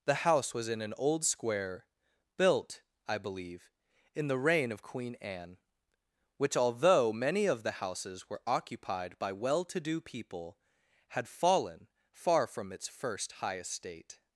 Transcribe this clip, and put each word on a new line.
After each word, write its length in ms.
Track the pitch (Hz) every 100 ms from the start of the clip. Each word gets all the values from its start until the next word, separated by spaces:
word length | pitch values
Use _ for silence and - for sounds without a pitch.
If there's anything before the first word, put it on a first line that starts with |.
"The 200 | - 139
house 280 | 170 156 -
was 140 | 120 113
in 140 | 110
an 120 | 107 107
old 260 | 139 160
square, 640 | 156 - 117 101 95 90 _ _ _ _ _ -
built, 440 | 185 131 - - _ _ -
I 100 | 104
believe, 520 | 101 95 87 87 - _ _ _ _
in 120 | - 147
the 100 | 131
reign 340 | 143 170 123
of 100 | 107
Queen 340 | - 131 123 120
Anne, 360 | 104 92 87 92 _ _ _ _ _ _ _ _
which, 200 | 139 143
although 560 | 123 117 165 175 117
many 320 | 110 131 190
of 180 | 202 123
the 100 | 110
houses 560 | - 95 90 101 92 -
were 120 | - -
occupied 720 | 139 - 120 - 92 90 -
by 120 | 101
well 320 | 98 123 156
to 140 | 180 185
do 220 | 151 160
people, 560 | - 123 - 90 85 - _ _ _ _ _
had 180 | 127 120
fallen 600 | - 175 185 101 82 - _ _
far 360 | - - 165 117
from 240 | - 98
its 160 | 92 -
first 460 | - 131 98 -
high 240 | - 107 95
estate. 640 | 87 - 92 82 - - _